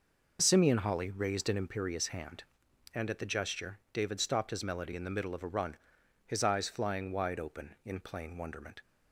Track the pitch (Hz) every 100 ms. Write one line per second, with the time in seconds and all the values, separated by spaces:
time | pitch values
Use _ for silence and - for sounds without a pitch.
0 | _ _ _ - - 190 165 113 101 87
1 | 92 98 98 98 - 98 95 107 92 85
2 | - 92 78 87 - _ _ _ - 120
3 | 110 107 98 104 95 - 90 101 _ -
4 | 104 101 - 117 - 101 98 90 87 87
5 | 92 101 92 87 90 101 87 - _ _
6 | _ _ - 110 110 98 - - 104 95
7 | 95 95 90 87 78 - 76 - - 95
8 | - 92 80 87 82 78 76 - _ _
9 | _